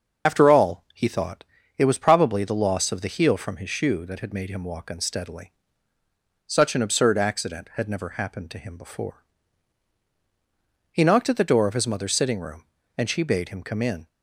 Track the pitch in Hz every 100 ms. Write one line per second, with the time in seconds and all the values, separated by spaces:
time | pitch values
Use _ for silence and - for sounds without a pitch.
0 | _ _ - - 147 147 92 - _ -
1 | 120 - 87 95 - _ _ - 135 127
2 | - 165 139 101 98 107 101 92 - 95
3 | 95 - 160 101 - 87 92 - 151 90
4 | 85 95 104 101 95 95 90 85 - 87
5 | - 95 85 82 90 _ _ _ _ _
6 | _ _ _ _ _ - 151 135 107 -
7 | 123 104 101 - - 82 - - 107 101
8 | 90 - 98 - 85 - 87 85 - -
9 | 104 _ _ _ _ _ _ _ _ _
10 | _ _ _ _ _ _ _ _ _ -
11 | 165 220 262 240 185 120 104 120 113 101
12 | 98 - 131 107 80 78 _ _ _ -
13 | 120 - 160 95 87 98 - 107 123 85
14 | 78 _